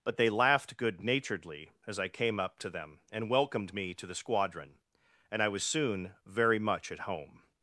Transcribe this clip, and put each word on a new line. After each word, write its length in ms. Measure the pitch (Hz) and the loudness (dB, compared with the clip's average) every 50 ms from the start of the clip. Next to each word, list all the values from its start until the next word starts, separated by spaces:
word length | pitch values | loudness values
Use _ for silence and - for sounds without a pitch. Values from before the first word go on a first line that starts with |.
| _ | _
But 140 | - 110 | -2 2
they 120 | - 117 113 | 4 4 4
laughed 480 | 104 110 123 131 143 139 - - 123 | 6 6 6 6 6 4 2 -4 -6
good 240 | - 123 113 95 82 | -2 -2 -2 -2 0
naturedly 680 | 95 117 127 139 - - 110 85 78 85 76 73 78 - _ _ _ | -2 0 0 0 0 -4 -6 -6 -6 -10 -12 -12 -14 -18 _ _ _
as 140 | - 104 101 | -8 -4 -4
I 80 | 92 | -4
came 320 | 92 - - 120 117 107 101 | -4 -2 0 0 0 2 0
up 180 | 92 92 _ _ | -2 -4 _ _
to 100 | - 98 | -10 -8
them 320 | 85 87 78 76 76 _ _ _ | -8 -8 -10 -10 -14 _ _ _
and 180 | - 110 113 107 | -6 -6 -2 2
welcomed 460 | 123 135 143 143 - 117 101 90 98 | 4 2 2 2 0 -4 -4 -4 -6
me 200 | 104 95 92 87 | -6 -6 -6 -8
to 120 | - - | -10 -10
the 80 | 90 90 | -10 -10
squadron, 600 | - - - 117 101 98 92 82 80 71 69 71 _ _ _ _ _ _ _ _ _ _ _ | -10 -4 0 2 2 2 0 -2 -10 -12 -14 -20 _ _ _ _ _ _ _ _ _ _ _
and 140 | 107 107 107 | 0 2 2
I 60 | 107 | 2
was 140 | 101 98 - | 2 0 -2
soon 500 | - - 156 151 123 101 95 90 92 95 _ _ | 0 0 0 2 0 0 -2 -4 -8 -12 _ _
very 340 | 98 92 113 117 113 110 107 | -6 0 2 4 4 4 4
much 320 | 107 107 95 82 - - | 2 0 0 0 -2 -10
at 80 | - - | -10 -8
home. 440 | - - 92 80 71 71 - - _ _ _ _ | -6 -6 -6 -6 -8 -12 -18 -20 _ _ _ _